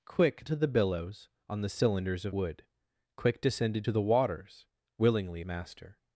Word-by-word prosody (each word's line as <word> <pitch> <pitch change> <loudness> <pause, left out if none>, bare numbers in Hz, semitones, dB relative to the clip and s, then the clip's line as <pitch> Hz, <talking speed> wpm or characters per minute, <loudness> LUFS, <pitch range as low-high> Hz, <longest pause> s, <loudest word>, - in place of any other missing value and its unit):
Quick 145 -9 +2
to 155 - 0
the 155 0 +2
billows 95 - -1 0.2
On 105 0 -5
the 100 - -1
cylinders 95 -3 0
of 100 -1 -4
wood, 95 -5 -4 0.5
Quick 120 -1 +1
descended 110 -4 0
to 120 - 0
the 110 - +2
waters, 110 -3 +1 0.3
Willingly 100 -7 +2
master. 85 -1 -10
105 Hz, 155 wpm, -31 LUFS, 95-120 Hz, 0.5 s, Quick